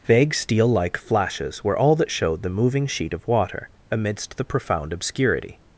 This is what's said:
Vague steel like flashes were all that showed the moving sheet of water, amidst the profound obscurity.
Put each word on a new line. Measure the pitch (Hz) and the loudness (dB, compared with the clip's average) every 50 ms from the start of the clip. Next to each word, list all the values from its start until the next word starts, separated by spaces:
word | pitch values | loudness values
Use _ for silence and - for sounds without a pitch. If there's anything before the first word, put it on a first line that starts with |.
| - | 4
Vague | - 113 120 147 151 147 | 4 4 6 6 2 0
steel | - - - 117 107 110 | -6 -2 0 2 2 4
like | 120 117 98 87 87 - | 4 4 2 0 -2 -4
flashes | - - - 113 104 95 90 - - 76 67 - - - | -8 -4 0 0 0 0 0 -4 -6 -8 -8 -8 -4 -2
were | 104 98 | -2 2
all | - 123 147 160 | 4 4 4 4
that | 156 - - | 4 2 -2
showed | - - - 82 80 80 | -2 -2 0 0 0 -2
the | 98 92 | -4 -4
moving | 92 101 117 127 131 139 143 | 0 2 2 2 2 0 -2
sheet | 135 - - 80 78 82 | -2 -4 -6 -4 -4 -6
of | 82 - | -6 -2
water, | - 120 110 95 - - - - - - _ _ _ | 0 2 2 0 -2 -4 -12 -14 -14 -20 _ _ _
amidst | 113 110 107 104 107 - - - - | -4 -2 -2 -2 -4 -6 -10 -12 -8
the | - 127 | -8 -6
profound | - - 139 - - 95 82 73 80 85 | -2 -2 -4 0 0 -2 -2 -2 -6 -6
obscurity. | 87 - - - - 131 117 85 64 - - - - _ _ _ | -6 -6 -8 -2 0 2 2 2 0 -2 -8 -16 -20 _ _ _